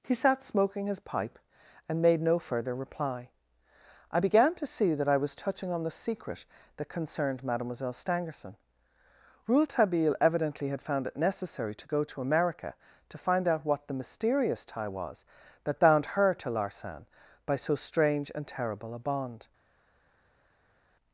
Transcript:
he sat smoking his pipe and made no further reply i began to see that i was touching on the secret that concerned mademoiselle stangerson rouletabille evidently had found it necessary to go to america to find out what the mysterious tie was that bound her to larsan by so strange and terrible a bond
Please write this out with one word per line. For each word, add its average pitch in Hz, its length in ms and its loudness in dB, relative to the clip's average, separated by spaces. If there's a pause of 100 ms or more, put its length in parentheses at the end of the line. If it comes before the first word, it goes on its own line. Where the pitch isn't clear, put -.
he 247 120 0
sat 269 260 2
smoking 202 460 0
his 202 120 -4
pipe - 380 -4 (500)
and 165 140 0
made 165 200 6
no 165 180 2
further 123 340 -4
reply 127 560 -6 (840)
i 170 80 2
began 214 380 6
to 294 120 -6
see 175 280 2
that 143 140 0
i 139 80 6
was 143 180 0
touching - 360 -6
on 170 120 -2
the 160 80 -2
secret - 540 -6 (320)
that 147 120 -6
concerned 143 540 -4
mademoiselle 123 500 -4
stangerson 165 600 -4 (920)
rouletabille 190 760 4
evidently 156 480 2
had 139 120 -4
found 135 260 -2
it - 100 -8
necessary 143 580 -2
to - 120 -14
go 147 160 0
to 139 180 -8
america 156 540 0 (340)
to - 80 -14
find 180 300 0
out 156 180 2
what 147 220 0
the 139 60 -6
mysterious 214 720 0
tie 107 240 -6
was 90 360 -8 (380)
that 147 160 -4
bound 156 380 6
her 196 180 4
to - 160 -6
larsan 98 560 -4 (380)
by 143 100 0
so 143 200 0
strange 147 600 0
and 147 120 -8
terrible 113 460 -6
a 120 60 -10
bond 131 480 -4 (1700)